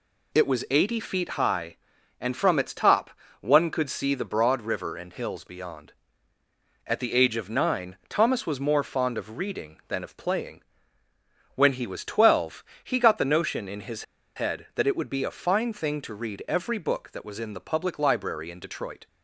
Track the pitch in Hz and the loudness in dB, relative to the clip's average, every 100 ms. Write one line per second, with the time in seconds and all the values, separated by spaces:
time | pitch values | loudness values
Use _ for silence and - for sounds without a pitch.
0 | _ _ _ 156 139 123 120 147 202 226 | _ _ _ 2 4 0 0 0 0 -4
1 | - 185 175 - 120 92 85 - _ _ | -4 -4 -4 0 0 0 -6 -14 _ _
2 | _ _ 123 123 196 156 127 - 208 104 | _ _ -6 2 2 4 -2 2 6 6
3 | - - - - 107 147 170 165 143 - | 2 -20 -20 -12 4 6 6 -2 -2 -2
4 | 139 131 104 107 117 131 110 104 87 85 | -2 -2 0 2 2 2 -2 -4 -4 -6
5 | 87 - 117 90 - 90 90 78 78 _ | -10 -6 -6 -6 -10 -10 -10 -10 -16 _
6 | _ _ _ _ _ _ _ _ - 117 | _ _ _ _ _ _ _ _ -4 -2
7 | 120 120 127 110 95 120 165 113 90 - | 0 2 2 2 -4 -2 0 -2 -6 -14
8 | _ - 233 254 - 131 139 151 135 135 | _ 2 2 2 -2 -2 2 2 0 -2
9 | 127 113 98 117 202 143 78 80 _ 95 | 0 -2 -6 -8 -6 -6 -10 -18 _ -6
10 | 90 - 175 185 80 80 _ _ _ _ | -6 -6 -4 -4 -4 -14 _ _ _ _
11 | _ _ _ _ _ - 139 127 110 92 | _ _ _ _ _ 4 4 4 -4 -4
12 | - - 220 110 82 - - - - 247 | -2 6 6 6 0 -8 -20 -20 -4 4
13 | 233 214 139 156 165 127 98 101 104 110 | 4 4 2 2 0 -4 -6 -8 -8 -10
14 | - _ _ - 110 82 - - 127 151 | -10 _ _ -4 -4 -4 -6 0 2 2
15 | 131 135 107 - - 202 240 214 151 151 | -2 -2 -4 -2 0 2 0 -2 -2 -2
16 | - 104 113 101 - 165 202 226 151 104 | -6 -6 -6 -6 -2 -2 -2 -4 -2 -4
17 | - - 104 101 110 98 - 160 175 - | -4 -10 -8 -6 -6 -8 -2 -2 -2 0
18 | 147 117 95 78 82 87 90 - 95 78 | 0 2 -2 -4 -8 -10 -12 -8 -8 -8
19 | - _ | -18 _